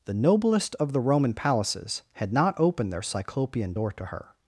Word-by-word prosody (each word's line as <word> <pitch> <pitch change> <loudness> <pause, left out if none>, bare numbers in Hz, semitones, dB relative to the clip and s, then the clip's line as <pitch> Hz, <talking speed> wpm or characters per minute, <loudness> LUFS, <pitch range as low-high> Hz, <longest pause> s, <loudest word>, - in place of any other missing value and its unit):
The 100 - -6
noblest 210 - +3
of 150 -2 -2
the 140 - +2
Roman 135 -1 +3
palaces - - -1
had 110 0 -6
not 185 +9 +3
opened 160 - +1
their 85 +1 -6
Cyclopean 110 0 -4
door 110 +3 -3
to 95 - -11
her. - - -12
130 Hz, 190 wpm, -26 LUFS, 105-155 Hz, -, noblest